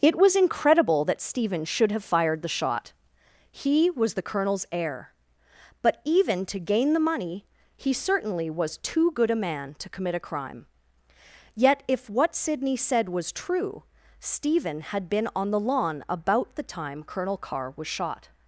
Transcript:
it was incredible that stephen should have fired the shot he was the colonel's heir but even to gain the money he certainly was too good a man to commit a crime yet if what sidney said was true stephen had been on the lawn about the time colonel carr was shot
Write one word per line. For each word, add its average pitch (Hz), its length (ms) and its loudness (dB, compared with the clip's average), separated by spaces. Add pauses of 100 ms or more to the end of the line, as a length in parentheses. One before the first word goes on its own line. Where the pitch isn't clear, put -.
it 320 160 6
was 370 180 8
incredible 285 680 4
that - 160 -2
stephen 190 420 -2
should 208 280 2
have 208 120 -2
fired 160 380 2
the 165 60 -6
shot 131 440 -4 (600)
he 311 400 2
was 226 240 0
the 190 80 -2
colonel's 196 480 0
heir 160 400 -4 (720)
but - 200 4
even 302 440 2
to 196 120 -6
gain 220 340 2
the 311 140 2
money 202 380 -4 (300)
he - 180 -2
certainly 180 560 0
was 156 280 -2
too 330 360 0
good 233 180 2
a 233 60 0
man 156 440 -4
to - 100 -12
commit 180 260 -4
a 175 60 -4
crime 135 460 -8 (880)
yet 262 360 4
if 254 200 -2
what 247 240 2
sidney 269 440 -2
said 226 320 0
was 175 240 -4
true 269 500 -4 (380)
stephen 254 580 -2
had 180 300 -6
been 214 260 0
on 196 160 -2
the 208 80 2
lawn 208 500 -2
about 196 460 0
the 302 80 -6
time 151 400 -8
colonel 190 340 -4
carr 135 380 -6
was 156 140 -8
shot - 400 -6 (180)